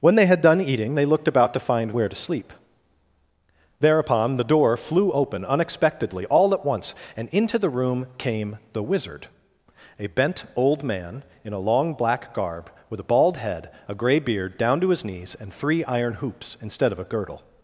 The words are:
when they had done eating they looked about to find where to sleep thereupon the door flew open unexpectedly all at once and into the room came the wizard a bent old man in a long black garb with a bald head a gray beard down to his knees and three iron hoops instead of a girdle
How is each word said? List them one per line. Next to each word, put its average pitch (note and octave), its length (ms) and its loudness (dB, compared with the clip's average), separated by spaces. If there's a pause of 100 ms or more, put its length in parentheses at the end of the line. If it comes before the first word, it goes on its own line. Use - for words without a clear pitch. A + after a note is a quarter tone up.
when E3+ 140 6
they G#3+ 100 8
had F3+ 160 4
done E3 180 6
eating C3+ 360 -2
they C#3+ 100 2
looked D3+ 220 2
about C3+ 260 4
to C3 60 -2
find A2+ 340 -2
where A2 160 0
to - 80 -6
sleep - 380 -6 (1300)
thereupon C3+ 560 2
the A#2+ 80 0
door B2 320 4
flew F3+ 340 0
open B2+ 340 -2
unexpectedly C3 800 -2
all F#3+ 280 4
at F#3 120 -4
once A2+ 280 -4 (220)
and A2+ 140 -8
into G#3+ 300 0
the F#3+ 100 0
room B2+ 380 -2 (100)
came G#2+ 420 -4 (120)
the A2 100 -4
wizard G#2+ 460 -6 (720)
a G#2 80 -6
bent C#3+ 380 -2 (100)
old C#3 280 2
man G2+ 400 -6 (200)
in G#2+ 80 -10
a G2+ 80 -6
long B2+ 360 0
black A#2+ 380 -2
garb E2+ 380 -6 (180)
with G2 120 -8
a G#2 100 -4
bald D#3 260 4
head G2+ 340 -8 (180)
a G#2 60 -6
gray B2+ 240 2
beard G2+ 380 -2
down B2 220 2
to F#3 100 0
his F3 140 0
knees F#2 340 -10
and G#2 160 -14
three D#3 300 -2
iron A#2+ 300 -2
hoops - 480 -10
instead A2 320 -2
of F2 60 -8
a F#2 40 -8
girdle F2+ 400 -8 (200)